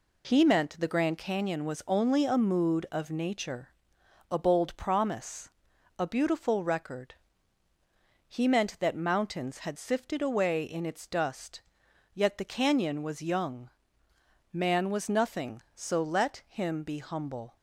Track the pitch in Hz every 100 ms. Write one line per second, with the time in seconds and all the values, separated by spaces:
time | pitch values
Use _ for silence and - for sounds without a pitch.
0 | _ _ - 262 320 185 151 - 165 170
1 | 165 160 - 190 202 160 151 151 - 190
2 | 233 277 277 247 208 180 170 165 165 156
3 | 156 160 170 202 - 123 127 _ _ _
4 | _ _ _ 175 180 175 170 - - 190
5 | 214 120 - - - _ _ _ _ -
6 | 180 233 311 311 - 214 170 165 - 127
7 | 127 - _ _ _ _ _ _ _ _
8 | _ _ _ - 254 247 214 - 170 -
9 | 170 185 214 185 127 - 170 147 - 254
10 | - 302 285 226 185 160 156 165 170 -
11 | - 175 151 - - - _ _ _ _
12 | _ - 202 - 190 - 269 285 165 147
13 | 151 151 160 180 170 123 123 _ _ _
14 | _ _ _ _ _ 170 180 180 190 208
15 | - 208 233 - 123 113 _ - - 170
16 | 156 175 254 - _ - 175 156 156 151
17 | 135 160 147 127 117 _